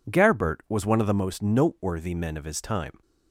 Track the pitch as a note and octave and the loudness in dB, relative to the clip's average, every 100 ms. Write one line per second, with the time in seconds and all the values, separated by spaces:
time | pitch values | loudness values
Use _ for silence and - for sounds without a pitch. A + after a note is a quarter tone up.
0 | - D#3+ G#3+ C3 F2 - _ G#2+ G2+ A2 | 0 4 4 4 -2 -4 _ -4 2 2
1 | G#2 G2+ F#2+ - G#2 A2+ D#3+ - F#2 E2 | 2 0 -2 -2 0 2 2 0 -6 -4
2 | F2 E2+ E2 D#2 D2+ D#2+ - G#2 C#2+ - | -4 -4 -4 -6 -8 -10 -4 -4 -6 -14
3 | _ _ _ | _ _ _